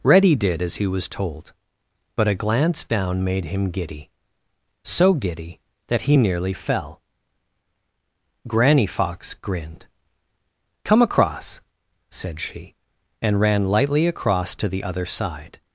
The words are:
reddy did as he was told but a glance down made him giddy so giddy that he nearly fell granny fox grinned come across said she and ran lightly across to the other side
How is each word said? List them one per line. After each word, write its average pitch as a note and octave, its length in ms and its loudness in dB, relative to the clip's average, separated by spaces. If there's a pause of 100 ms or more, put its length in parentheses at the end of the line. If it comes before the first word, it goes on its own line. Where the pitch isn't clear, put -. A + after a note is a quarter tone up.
reddy F3+ 300 6
did F#2+ 300 2
as F2 140 -2
he G2+ 120 0
was F#2 220 -2
told D#2+ 420 -6 (640)
but G#2+ 120 2
a G2+ 60 2
glance A#2 520 0
down F#2 360 0
made F#2 240 0
him G2 240 -2
giddy D#2 400 -8 (720)
so F#3+ 300 4
giddy E2+ 480 -4 (280)
that A#2+ 140 0
he D3 140 4
nearly F#2 380 2
fell F2+ 500 -6 (1400)
granny A#2+ 400 4
fox - 480 -6
grinned D#2+ 520 -8 (960)
come A3+ 180 4
across - 600 0 (480)
said D#2+ 300 -8
she - 360 -12 (440)
and G#2 200 0
ran G#2 280 2
lightly C#3+ 380 2
across G2 480 -2
to - 140 -4
the F#2+ 160 -4
other F2+ 240 -4
side D#2 540 -6 (140)